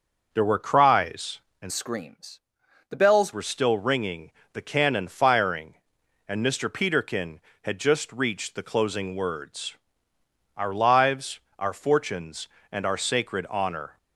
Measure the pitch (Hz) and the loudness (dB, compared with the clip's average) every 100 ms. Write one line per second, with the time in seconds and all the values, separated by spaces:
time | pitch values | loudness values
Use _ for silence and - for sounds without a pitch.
0 | _ _ _ 113 104 104 - 143 139 113 | _ _ _ 0 2 0 2 6 8 6
1 | 85 - - - _ _ 95 - - 113 | 2 -6 -12 -12 _ _ -10 -10 -8 -10
2 | 78 _ - - _ _ _ _ _ 139 | -10 _ -20 -20 _ _ _ _ _ 2
3 | 196 208 202 104 - - 127 107 110 135 | 4 6 2 -4 -8 0 2 2 0 -2
4 | 101 82 80 _ _ 110 - 143 147 113 | -2 -8 -14 _ _ -16 -4 0 2 0
5 | 90 - 131 120 98 85 78 _ _ _ | -4 2 4 4 2 -4 -10 _ _ _
6 | _ _ - 104 123 - 113 - 185 156 | _ _ -8 -2 -2 -2 -6 -4 0 0
7 | - 104 85 78 _ _ - 98 143 151 | -2 -6 -6 -10 _ _ -8 -2 2 2
8 | - 113 127 95 - - - 117 107 101 | 0 -4 -4 -4 -10 -10 -4 0 0 -2
9 | 95 92 92 78 71 - - - _ _ | -6 -4 -4 -4 -12 -12 -12 -14 _ _
10 | _ _ _ _ _ - 101 101 113 127 | _ _ _ _ _ -6 -4 2 6 6
11 | 131 135 135 - _ - 98 - 143 147 | 4 0 -8 -14 _ -6 -6 -4 2 2
12 | - 92 80 76 - _ _ 104 95 95 | 2 -8 -8 -12 -16 _ _ -4 -2 -2
13 | - 127 117 98 87 101 95 82 71 _ | 0 -2 0 -6 -4 -2 -2 -4 -12 _
14 | _ | _